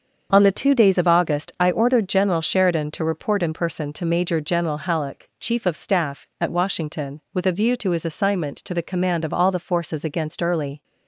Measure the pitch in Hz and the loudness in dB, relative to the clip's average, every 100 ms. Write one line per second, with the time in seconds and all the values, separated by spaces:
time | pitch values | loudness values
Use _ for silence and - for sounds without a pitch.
0 | _ _ _ 196 196 - 277 262 202 185 | _ _ _ 4 6 4 2 4 4 4
1 | 170 170 170 147 - _ 180 - 240 240 | 4 2 2 -2 -4 _ 0 2 2 2
2 | 190 196 202 170 160 190 185 165 151 - | 2 0 2 0 0 2 2 2 -4 -2
3 | 160 156 - 208 165 160 170 - 147 - | -4 -2 -2 0 -2 -2 -4 -2 -6 -4
4 | 170 170 175 165 147 175 170 151 165 165 | -2 0 0 -2 0 0 0 -4 -2 -2
5 | 143 - _ _ - 233 185 156 - 190 | -2 -8 _ _ -4 -2 -2 -4 -2 0
6 | 151 143 - _ 170 170 190 - 151 - | 0 -8 -18 _ -2 0 0 -2 -4 -4
7 | 139 143 _ 185 185 175 226 247 190 170 | -6 -8 _ -2 -2 0 0 0 0 0
8 | 165 - 202 196 151 - - 170 - 180 | -2 -2 0 0 -4 -6 -4 -4 -2 -2
9 | 185 175 156 170 185 185 - 175 170 151 | 0 0 -2 2 2 0 -2 -2 -2 -4
10 | 151 165 160 - 175 170 143 143 _ _ | -4 -4 -4 -2 -2 0 -2 -6 _ _